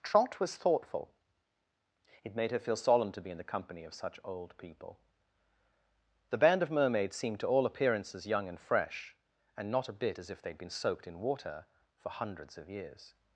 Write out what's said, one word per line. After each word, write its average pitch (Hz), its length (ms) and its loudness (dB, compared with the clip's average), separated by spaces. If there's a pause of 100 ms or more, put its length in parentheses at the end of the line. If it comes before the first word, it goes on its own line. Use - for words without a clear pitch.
Trot - 360 4
was 175 160 0
thoughtful. - 560 0 (1120)
It 104 120 -10
made 113 160 0
her 120 80 0
feel 113 160 0
solemn 117 380 6
to 101 80 -8
be 90 100 -8
in 87 60 -8
the 90 60 -12
company 87 400 -6
of 82 100 -14
such - 300 -8
old 90 340 -10
people. 90 420 -14 (1300)
The 123 80 -2
band 175 260 6
of 151 80 -2
mermaids 123 440 4
seemed 110 260 -4
to 107 60 0
all 131 180 4
appearances 110 600 0
young 101 220 0
and 87 120 -10
fresh - 560 -2 (420)
and 104 120 -6
not 127 200 0
a 117 40 -10
bit 104 240 -2
as 90 120 -10
if 95 120 -10
they'd 85 160 -8
been 87 120 -10
soaked - 380 -2
in 85 120 -10
water 95 460 -4 (320)
for - 120 -8
hundreds 87 480 -8
of 80 120 -12
years. 92 440 -12 (220)